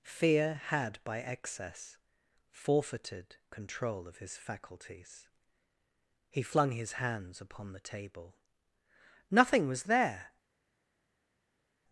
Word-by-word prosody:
Fear 155 -1 +3
had 135 -7 -2
by 110 -1 -5
excess 125 +1 -9 0.5
forfeited 140 -10 -2
control 105 -2 -6
of 85 - -17
his - - -11
faculties. - - -14 1.0
He 135 - -2
flung 145 0 +3
his 115 -3 -6
hands 110 -8 -4
upon 100 0 -14
the 95 - -14
table. 100 -3 -13 0.9
Nothing 240 - +7
was 130 -1 -3
there! 235 +5 +2
120 Hz, 95 wpm, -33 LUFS, 100-150 Hz, 1.0 s, Nothing